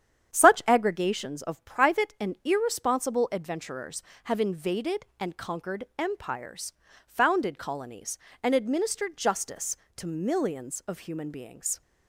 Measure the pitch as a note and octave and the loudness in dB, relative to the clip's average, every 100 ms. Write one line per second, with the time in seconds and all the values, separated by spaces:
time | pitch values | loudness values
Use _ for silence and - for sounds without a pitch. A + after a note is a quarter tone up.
0 | _ _ _ - E4 G#4+ - A#3+ G#3+ F3 | _ _ _ 8 8 8 4 4 4 0
1 | F3+ G#3+ C3+ D3 - D#3+ - - C#4 E4 | -2 -2 -6 -6 -8 -8 -8 4 4 4
2 | G#4 - G3+ - - G4+ A4+ - B3 B3+ | -2 -2 -6 -4 0 2 2 0 0 0
3 | C4+ A#3+ A#3 G3 D#3+ D#3+ - C3 - - | 0 0 0 -2 -4 -8 -6 -8 -8 -12
4 | - - - A3 G#3 E3+ F3 F#3+ A#3+ G4+ | -14 -16 -4 0 0 0 -2 -2 -2 -4
5 | - - F3+ - - E3+ F#3 G3 A#3+ - | -6 -6 -6 -6 -8 -6 -6 -8 -8 -4
6 | F4 G4+ - B2 B2 - - _ _ - | -4 -4 -6 -6 -8 -12 -12 _ _ -20
7 | _ - C4+ F#4 G#3+ C#3+ - C#3+ B2 A2 | _ 2 4 4 0 -4 -6 -6 -8 -10
8 | - - - - B3 C4 A3 D4+ A4 - | -10 -12 -16 -4 2 2 2 0 0 -2
9 | G4+ D#4+ A3 F#3+ - - - - _ - | -6 0 0 0 -6 -8 -8 -8 _ -10
10 | E3+ D#3+ G3+ F4+ A#3+ C#3 B2+ - - F3 | -6 -2 0 0 0 -4 -8 -10 -8 -10
11 | - D#3+ D3+ C#3+ A#2+ D#3 - - _ _ | -8 -6 -6 -10 -14 -8 -6 -6 _ _